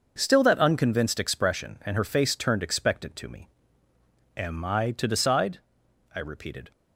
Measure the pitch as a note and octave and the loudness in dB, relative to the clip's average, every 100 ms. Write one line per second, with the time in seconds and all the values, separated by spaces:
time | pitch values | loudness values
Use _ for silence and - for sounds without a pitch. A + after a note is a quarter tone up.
0 | _ - - C4+ B3+ - D#3 D#3 B2+ A2+ | _ -8 4 6 6 4 4 4 2 2
1 | A2+ - - - F#2+ F2+ A#1+ - - G#2 | 0 -2 -4 0 0 0 -10 -10 -4 -2
2 | G2+ C#3+ C#3 - - A2 F2 - A#2+ - | 0 0 0 0 0 0 -2 0 0 -2
3 | D#2+ - A#1+ A1+ - _ _ _ _ _ | -8 -12 -14 -14 -20 _ _ _ _ _
4 | _ _ _ - F2 E2 F2 G#2 A#2 A#2 | _ _ _ -8 -6 -6 -2 0 -2 -2
5 | A#2 A2 C3 C3+ G3 F3+ _ _ _ _ | -2 0 0 0 0 -6 _ _ _ _
6 | _ - D2+ D2+ D#2+ - - _ _ | _ -12 -10 -10 -12 -12 -18 _ _